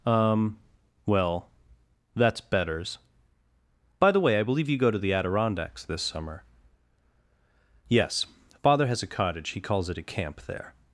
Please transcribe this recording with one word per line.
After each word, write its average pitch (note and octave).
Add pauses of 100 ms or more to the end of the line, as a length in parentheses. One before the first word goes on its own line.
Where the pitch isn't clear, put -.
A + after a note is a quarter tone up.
"Um A2 (460)
well, F2+ (640)
that's A2+
betters. E2 (1000)
By G3
the G3
way, A#2
I G#2+
believe C#3+
you C#3+
go B2
to G#2
the G2
Adirondacks F#2+
this D#2+
summer." D#2 (1400)
"Yes, - (360)
Father C#3+
has A#2+
a F#2+
cottage E2+
he G2
calls F#2+
it E2+
a D#2+
camp -
there. - (200)